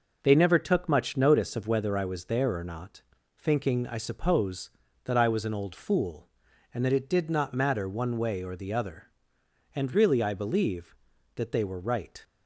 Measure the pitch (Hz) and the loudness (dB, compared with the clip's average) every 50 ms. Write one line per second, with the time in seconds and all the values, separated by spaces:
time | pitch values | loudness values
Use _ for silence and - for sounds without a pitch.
0 | _ _ _ _ - 143 139 151 170 170 175 160 - - 185 175 - - 156 131 | _ _ _ _ 4 6 6 8 8 6 4 2 4 2 0 0 2 2 2 2
1 | - - - 131 131 143 156 120 95 - - 117 98 107 113 110 101 104 101 98 | 2 0 0 2 4 6 6 4 2 -2 -6 -6 -2 0 0 0 2 0 0 0
2 | 98 92 92 87 - - 113 120 135 123 92 87 87 87 82 80 87 101 _ - | -2 -2 -4 -8 -6 -4 -2 0 0 0 -2 -2 -6 -6 -8 -10 -12 -14 _ -20
3 | _ _ _ _ _ _ _ _ - 156 151 139 - 139 123 123 123 127 120 113 | _ _ _ _ _ _ _ _ -2 0 0 0 0 0 -2 -2 -2 -4 -6 -8
4 | - - 117 - - 175 180 135 104 95 90 - - - _ _ _ _ _ _ | -6 -8 -8 -2 0 2 2 2 2 0 -4 -8 -12 -18 _ _ _ _ _ _
5 | _ - 123 120 117 117 113 110 101 110 110 104 101 95 85 - - - 208 170 | _ -2 2 2 2 2 2 0 -2 -2 -4 -4 -6 -8 -10 -14 -4 -2 -2 0
6 | 107 87 78 76 - _ _ _ _ _ _ _ _ _ - 123 123 131 131 135 | 0 -2 -6 -12 -20 _ _ _ _ _ _ _ _ _ -6 -4 0 2 0 0
7 | 127 131 180 180 160 156 165 151 143 135 - 127 135 143 131 107 98 95 95 113 | 0 0 -2 -2 0 0 -2 -2 -2 -2 -2 -2 0 0 0 -2 -2 -4 -4 -4
8 | 123 123 120 113 117 113 104 92 92 92 92 90 98 95 104 120 110 95 - - | -2 -2 -2 -2 -2 -2 -2 -4 -4 -6 -8 -8 -6 -4 -2 -2 -4 -4 -10 -14
9 | - _ _ _ _ _ _ _ _ _ _ _ _ _ _ 147 135 131 131 196 | -20 _ _ _ _ _ _ _ _ _ _ _ _ _ _ -4 -4 0 2 2
10 | 220 190 143 120 110 104 104 92 104 107 151 208 196 117 92 87 85 - - _ | 4 4 4 2 2 0 -2 -4 -4 -2 0 0 0 0 -2 -6 -10 -16 -20 _
11 | _ _ _ _ _ _ _ - 117 117 - 120 107 92 95 90 90 110 123 107 | _ _ _ _ _ _ _ -8 -6 -2 -2 -2 -2 -2 -6 -6 -4 -4 -4 -4
12 | 82 - _ - - _ _ _ _ | -4 -10 _ -20 -20 _ _ _ _